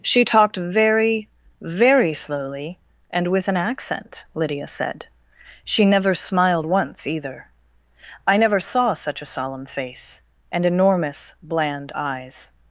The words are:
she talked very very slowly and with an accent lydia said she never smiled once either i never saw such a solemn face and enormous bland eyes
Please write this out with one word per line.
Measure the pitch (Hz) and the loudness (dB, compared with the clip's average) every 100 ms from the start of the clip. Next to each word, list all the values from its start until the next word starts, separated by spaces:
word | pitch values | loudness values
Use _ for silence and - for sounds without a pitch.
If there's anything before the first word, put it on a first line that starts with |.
she | - 240 | 2 2
talked | 233 220 214 | 4 4 4
very | 196 175 196 220 220 220 220 214 _ _ _ | 0 -2 2 4 4 2 0 -6 _ _ _
very | 160 175 247 277 175 | -8 2 6 6 4
slowly | 151 - 143 135 139 147 185 _ _ _ | -2 -4 -6 -6 -8 -10 -12 _ _ _
and | 180 175 | -2 0
with | 190 185 | 0 0
an | 185 | -2
accent | 185 269 - - - - - | -2 -4 -6 -6 -8 -12 -10
lydia | 156 156 143 | -4 -4 -4
said | 139 - - - - _ _ _ - - | -6 -6 -6 -6 -16 _ _ _ -20 -16
she | - - | -2 4
never | 202 196 190 | 6 6 2
smiled | 175 - 185 185 170 | 0 0 2 2 2
once | 156 190 262 294 | 0 0 0 -4
either | - 160 139 131 - _ _ _ _ _ - - | -6 -6 -8 -14 -20 _ _ _ _ _ -20 -4
i | - 202 | 0 4
never | 220 202 | 4 2
saw | - 247 247 | 2 2 2
such | 160 - - | 0 -4 -6
a | 135 | -4
solemn | - 131 131 | -4 -4 -8
face | 139 - 127 123 - - _ _ _ | -8 -8 -8 -6 -6 -8 _ _ _
and | 175 | 0
enormous | 175 180 190 185 151 143 - _ | 2 4 4 4 0 -4 -8 _
bland | 156 165 151 143 139 | -4 -2 -2 -4 -8
eyes | - 147 131 131 - - _ _ | -6 -6 -6 -10 -10 -10 _ _